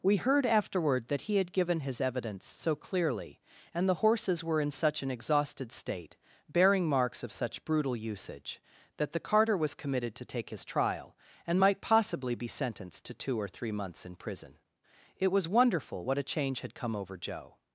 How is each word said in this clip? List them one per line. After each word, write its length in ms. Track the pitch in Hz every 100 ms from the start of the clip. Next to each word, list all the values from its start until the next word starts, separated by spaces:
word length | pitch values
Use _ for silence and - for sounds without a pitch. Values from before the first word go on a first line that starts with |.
We 140 | 190 208
heard 300 | 254 285 247
afterward 640 | 214 - 185 156 127 120
that 120 | 143
he 140 | -
had 180 | 208 180
given 280 | 185 175 165
his 200 | 135 123
evidence 460 | 131 123 113 98 -
so 280 | - 165
clearly, 640 | 151 - 185 165 110 87 - _ - -
and 160 | 170 190
the 140 | 180
horses 420 | 214 226 - 170
were 160 | 165 160
in 120 | 147
such 320 | - 156 -
an 80 | 135
exhausted 600 | 123 113 147 147 - 120
state, 460 | - - 95 82 - _ _ _
bearing 400 | 175 190 196 165
marks 320 | 139 123 -
of 100 | 117
such 340 | - 120 -
brutal 320 | - 156 139 120
usage, 680 | 110 101 - 71 - - _ - _ -
that 140 | 147
the 100 | -
carter 360 | - 214 220 190
was 180 | 151
committed 400 | - 143 135 120
to 100 | -
take 260 | 120 123 -
his 140 | 107
trial, 520 | - 156 117 87 69 _ - -
and 160 | - 180
might 220 | 196 196
possibly 540 | - 226 214 151 127
be 120 | 113 123
sentenced 580 | - 127 - 92 -
to 100 | -
two 260 | 117 - 117
or 80 | 101
three 220 | - 117
months 340 | 104 98 82
in 100 | -
prison. 440 | 87 - 95 71 73 _ _ _ _ - _
It 140 | 190
was 180 | 196 165
wonderful 560 | 214 254 175 - 92
what 140 | 98 135
a 60 |
change 360 | 135 - 139 131
had 160 | 117 -
come 200 | 120 107
over 200 | 92 92
Joe. 400 | - 85 67 _ _